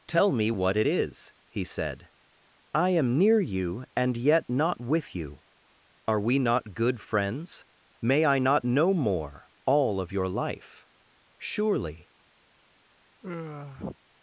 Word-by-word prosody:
"Tell 170 +5 +4
me 110 -3 +1
what 95 -2 0
it 110 - +3
is," - - 0 0.2
he - - -5
said. - - -2 0.6
"I 180 +4 +3
am 140 -8 +2
near 215 +5 +6
you 95 - -3
and 125 -1 +1
yet 150 +7 +3
not 150 +7 0
with 135 - -2
you. 75 -5 -8 0.6
Are 110 -1 +2
we 120 +6 +2
not 120 -5 0
good 120 +1 0
friends? 105 - -2 0.3
May 135 +7 +3
I 140 -3 +4
not 135 +1 +3
know 145 +10 +3
more, 95 - -3 0.2
all 130 -8 +3
of 95 0 -6
your 95 -1 -1
life?" 95 - -6 0.5
"Surely 85 - -2
125 Hz, 130 wpm, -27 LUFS, 100-150 Hz, 0.6 s, near